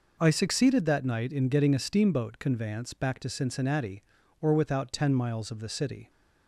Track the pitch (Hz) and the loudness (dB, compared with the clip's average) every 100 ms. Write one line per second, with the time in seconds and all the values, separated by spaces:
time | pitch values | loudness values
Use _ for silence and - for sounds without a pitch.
0 | _ _ 165 156 190 - 254 262 160 143 | _ _ 2 2 -2 4 4 4 2 0
1 | 127 113 123 143 131 147 143 135 - 202 | 0 -2 -2 0 2 4 4 2 0 2
2 | 214 143 110 - 143 117 110 107 120 - | 2 2 -4 -6 -4 -2 -4 -6 -10 -6
3 | 135 123 127 - 131 - 131 151 110 98 | -6 -4 -8 -4 -4 -2 -2 -2 -4 -10
4 | _ _ _ _ 156 156 151 139 131 - | _ _ _ _ 0 2 2 -2 -4 -2
5 | 143 131 120 113 107 110 110 - 139 107 | 2 2 0 -4 -6 -10 -10 -6 -6 -8
6 | 107 _ _ _ | -18 _ _ _